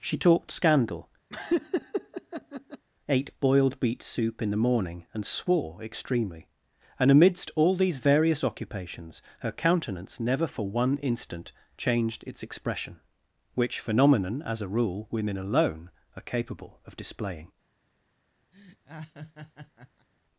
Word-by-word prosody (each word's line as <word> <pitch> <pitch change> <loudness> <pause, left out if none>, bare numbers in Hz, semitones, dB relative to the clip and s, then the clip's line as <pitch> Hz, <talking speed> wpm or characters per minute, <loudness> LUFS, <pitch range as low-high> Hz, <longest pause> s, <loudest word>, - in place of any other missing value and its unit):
She - - -1
talked 170 -1 +4
scandal, 150 -8 +2 2.0
ate 135 -1 +1
boiled 135 -1 +3
beet 120 -2 -1
soup 115 -1 -2
in 105 - 0
the 105 - -1
morning, 100 -8 0
and 105 -2 -4
swore 150 - 0
extremely; 110 -5 -4 0.5
and 130 - +4
amidst 175 +6 +7
all 170 +4 +4
these 180 -8 +1
various 150 +2 +4
occupations 90 - -6 0.2
her - - -3
countenance 155 - -1
never 130 +7 0
for 105 -3 -5
one 125 +6 +1
instant 120 -10 -5 0.2
changed 115 -2 -1
its - - -9
expression, - - -5 0.6
which 120 -1 0
phenomenon, 120 - +3
as 115 0 -4
a 100 - -4
rule, 105 0 -2
women 105 -3 -2
alone 90 -3 0 0.3
are - - -11
capable - - -6
of - - -16
displaying. 85 -4 -7
120 Hz, 115 wpm, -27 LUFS, 100-140 Hz, 2.0 s, amidst